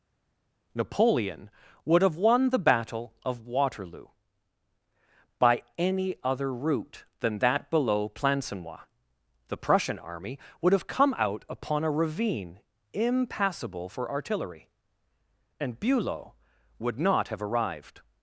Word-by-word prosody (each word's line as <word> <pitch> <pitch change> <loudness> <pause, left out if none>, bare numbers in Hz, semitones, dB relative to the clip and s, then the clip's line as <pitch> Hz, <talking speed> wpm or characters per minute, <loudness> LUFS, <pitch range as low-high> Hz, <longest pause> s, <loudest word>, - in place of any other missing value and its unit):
Napoleon - - +1 0.3
would 170 +4 +6
have 190 -5 +4
won 235 +8 +5
the 255 - +2
battle 115 - +2
of 120 -2 -5
Waterloo. 120 -8 -2 1.3
By 120 -1 +5
any 190 +1 0
other 135 +1 -1
route 140 +4 -3
than 110 -2 -1
that 125 +5 +2
below 105 -10 +2
Plancenoit, 130 - -2 0.7
the - - -5
Prussian - - +2
army 90 +11 -9 0.2
would 180 +3 +4
have 195 - +3
come 275 0 +3
out 105 0 -1
upon 150 0 -3
a 160 - +1
ravine 155 - -2 0.3
impassable 200 - -1
for 120 +6 -6
artillery, 140 - -4 0.9
and 125 -6 -5
Bülow 250 -1 -1 0.5
would 120 +1 -3
not 190 +4 +2
have 110 -2 -6
arrived. 115 +3 -3
135 Hz, 115 wpm, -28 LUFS, 115-185 Hz, 1.3 s, would